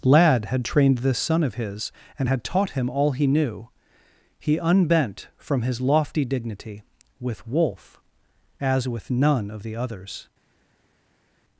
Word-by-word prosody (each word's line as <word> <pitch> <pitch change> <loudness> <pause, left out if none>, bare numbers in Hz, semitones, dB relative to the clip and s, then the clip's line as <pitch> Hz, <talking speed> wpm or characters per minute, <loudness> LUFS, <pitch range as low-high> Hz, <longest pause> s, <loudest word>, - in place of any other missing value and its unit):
Lad 135 -4 +6
had 125 +1 -2
trained 135 -1 +4
this 130 -1 +1
son 165 0 +2
of 125 -8 -2
his 105 -2 -5 0.3
and 135 - -1
had 130 -2 -1
taught 190 +2 0
him 130 -3 -2
all 140 +3 +1
he 140 +2 0
knew. 135 -6 0 0.7
He 150 +1 +1
unbent 165 - +2
from 135 -6 -2
his 125 0 -2
lofty 150 +3 +2
dignity, 115 -5 -6 0.3
with 125 -3 -6
Wolf, 120 - -2 0.6
as 130 -1 +1
with 115 -4 -6
none 130 -4 +2
of 105 -1 -10
the 110 -1 -7
others. 115 -5 -7
130 Hz, 145 wpm, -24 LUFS, 115-150 Hz, 0.7 s, Lad